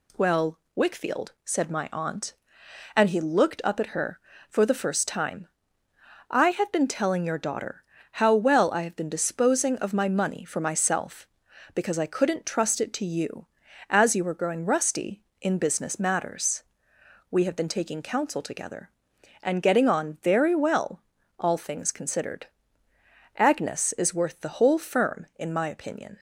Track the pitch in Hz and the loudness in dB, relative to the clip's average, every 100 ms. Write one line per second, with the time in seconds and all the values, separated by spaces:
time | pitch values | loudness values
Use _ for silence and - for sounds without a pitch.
0 | _ - 185 165 160 165 _ - 349 - | _ 0 2 2 0 -4 _ -2 -2 -2
1 | - - - _ - - 165 156 151 156 | -8 -8 -8 _ -6 -4 -2 -4 -6 -6
2 | 160 202 - _ _ _ - - - 220 | -6 -6 -12 _ _ _ -20 -20 -2 4
3 | 208 170 160 165 320 - - 151 208 - | 4 2 0 2 2 2 -4 -2 -4 -4
4 | - - _ - _ - 214 - 160 - | -6 -8 _ -20 _ 2 2 2 0 -2
5 | - 185 151 - 175 _ _ _ _ _ | -4 -2 -4 -6 -18 _ _ _ _ _
6 | - - _ 247 330 359 403 349 269 - | -20 -20 _ 2 4 2 0 2 0 2
7 | 196 185 170 160 151 - - - _ _ | 0 0 -2 -2 -4 -6 -8 -12 _ _
8 | _ - 220 220 247 285 180 170 170 - | _ 2 4 6 6 6 4 0 -6 -6
9 | 160 156 - - 247 262 269 254 196 196 | -6 -2 -4 2 2 4 0 -2 -2 0
10 | 196 196 190 - 175 - 160 156 - 165 | 2 2 0 -4 -8 -4 -2 0 0 0
11 | - - - _ _ - - - 180 165 | -4 -16 -20 _ _ -20 -6 -6 -2 -2
12 | 156 - 269 320 - - 220 - - - | -4 0 0 0 -4 -2 0 0 -4 -4
13 | 180 165 160 - - _ _ - - 196 | -4 -2 -4 -6 -18 _ _ -20 2 4
14 | 226 220 175 165 170 165 170 320 - - | 6 4 -2 -4 -4 -2 0 2 0 -2
15 | - 196 _ _ 190 185 156 - - - | -6 -10 _ _ -2 2 0 0 -4 -4
16 | 185 190 - - - - _ _ _ _ | -2 -2 -4 -6 -4 -4 _ _ _ _
17 | - - _ 180 180 170 165 - 165 156 | -20 -20 _ 0 2 -2 -4 -4 -4 -8
18 | - 254 294 - - - - - - _ | -4 -4 -2 -6 -10 -12 -12 -12 -16 _
19 | _ _ _ _ - 185 190 208 262 160 | _ _ _ _ -4 0 4 4 6 4
20 | 156 151 175 208 311 349 294 226 - - | 0 -2 2 4 4 2 2 0 -2 -10
21 | _ _ _ - 170 170 - 156 160 - | _ _ _ -4 0 0 -4 -6 -6 -6
22 | - 175 - - - _ _ _ _ _ | -6 -4 -6 -10 -16 _ _ _ _ _
23 | _ _ _ - 254 302 - - - - | _ _ _ 2 4 4 -2 -2 -4 0
24 | 170 175 170 - 156 - 247 311 - 262 | -2 0 -4 -4 -12 4 4 4 0 0
25 | 202 - - - 165 165 160 - - - | 0 -2 -16 -10 -4 -2 -4 -6 -12 -12
26 | - - | -14 -18